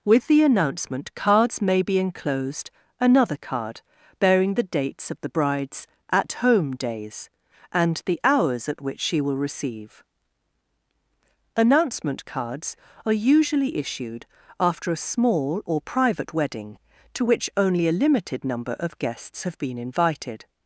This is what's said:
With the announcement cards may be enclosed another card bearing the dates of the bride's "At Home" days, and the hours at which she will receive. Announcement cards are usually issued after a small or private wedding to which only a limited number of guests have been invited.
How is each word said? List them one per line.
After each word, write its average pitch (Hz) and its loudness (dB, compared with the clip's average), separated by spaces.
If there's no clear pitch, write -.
With 233 4
the 302 6
announcement 175 2
cards 214 2
may 190 2
be 185 0
enclosed 139 -4
another 247 4
card 117 -6
bearing 190 4
the 202 0
dates - -4
of 143 -8
the 147 -6
bride's 139 -2
"At - 0
Home" 196 2
days, 113 -8
and 170 0
the 175 -2
hours 165 0
at 147 -6
which 139 -8
she 156 -2
will 139 -2
receive. 123 -8
Announcement 233 2
cards 127 -8
are 220 4
usually 294 2
issued 117 -6
after 175 0
a - -6
small 185 0
or 156 -2
private 233 -2
wedding 117 -4
to 247 -2
which 233 2
only 180 2
a 160 2
limited 208 0
number 123 -4
of 165 -6
guests - -6
have 175 -6
been 127 -6
invited. 127 -2